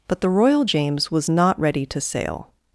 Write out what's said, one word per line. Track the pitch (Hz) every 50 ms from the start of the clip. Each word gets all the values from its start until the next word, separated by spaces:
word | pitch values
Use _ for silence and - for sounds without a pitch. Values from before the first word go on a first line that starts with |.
| _
But | - 185 -
the | - 185
Royal | 185 196 226 269 285 294 277
James | 190 160 156 147 143 143 147 - -
was | 160 160 151
not | - 160 170 175 185 185 -
ready | 156 151 143 143 135
to | - - 143
sail. | - - - 120 - 80 78 - - _ _ _ _ _